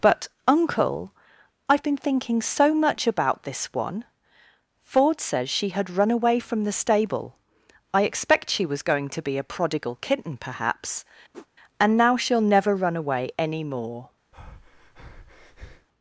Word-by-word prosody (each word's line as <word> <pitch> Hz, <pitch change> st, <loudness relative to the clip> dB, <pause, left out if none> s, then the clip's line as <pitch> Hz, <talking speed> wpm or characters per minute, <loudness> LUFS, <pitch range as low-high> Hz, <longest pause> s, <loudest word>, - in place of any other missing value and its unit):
"But, -, -, +4 dB, 0.2 s
uncle, 320 Hz, +6 st, +2 dB, 0.6 s
I've 280 Hz, +1 st, +5 dB
been 290 Hz, -2 st, 0 dB
thinking 260 Hz, -5 st, -1 dB
so 290 Hz, +6 st, +3 dB
much 310 Hz, -3 st, +1 dB
about 170 Hz, -, 0 dB
this 135 Hz, -3 st, -6 dB
one. 210 Hz, +7 st, -5 dB, 0.8 s
Ford 290 Hz, +4 st, +2 dB
says 125 Hz, 0 st, -2 dB
she 200 Hz, +8 st, -1 dB
had 185 Hz, -1 st, -4 dB
run 205 Hz, +2 st, +3 dB
away 235 Hz, 0 st, +3 dB
from 230 Hz, -2 st, -4 dB
the 210 Hz, -, -1 dB
stable. 215 Hz, +1 st, 0 dB, 0.6 s
I 195 Hz, +1 st, +5 dB
expect 310 Hz, +9 st, +2 dB
she 200 Hz, -, +1 dB
was 145 Hz, -3 st, -4 dB
going 140 Hz, -1 st, 0 dB
to 160 Hz, -, -7 dB
be 140 Hz, -2 st, -3 dB
a 140 Hz, -, -3 dB
prodigal 155 Hz, -8 st, -4 dB
kitten, 165 Hz, -, -4 dB
perhaps, -, -, -5 dB, 0.8 s
and 210 Hz, +2 st, +5 dB
now 240 Hz, +1 st, +6 dB
she'll 235 Hz, -2 st, +2 dB
never 200 Hz, 0 st, +4 dB
run 180 Hz, -3 st, -1 dB
away 135 Hz, -6 st, -3 dB
any 160 Hz, 0 st, -3 dB
more. 120 Hz, -3 st, -8 dB
205 Hz, 140 wpm, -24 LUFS, 150-240 Hz, 0.8 s, now